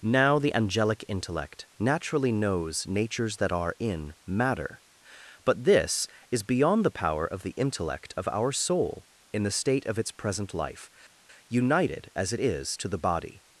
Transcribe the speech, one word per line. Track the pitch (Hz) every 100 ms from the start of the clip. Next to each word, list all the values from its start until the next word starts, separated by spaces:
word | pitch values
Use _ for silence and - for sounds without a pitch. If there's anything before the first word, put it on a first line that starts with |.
Now | 107 131 135 147
the | 143
angelic | - 104 110 107 107 -
intellect | 98 - 82 71 - - -
naturally | 113 151 - 151 131
knows | 107 104 92 80 80 -
natures | 95 113 - 113 101
that | 98
are | 87 85 -
in | 113 82 76 -
matter; | - 98 127 101 69 - _ _ - - - -
but | - -
this | 127 170 78 - - - -
is | 117
beyond | 101 127 147 220
the | 208
power | - 85 78 82
of | 95
the | 92
intellect | - 135 - 80 67 - -
of | 92
our | 104 123
soul | 135 - 180 95 - - _ _
in | 107
the | 101
state | - - 135
of | - 110
its | 110
present | - 107 95 101
life, | 87 71 - - - - _ - - _
united | 120 123 160 165 76 -
as | - 92
it | 117
is | 120 76 67 -
to | 98
the | 90
body. | 92 85 82 - _ _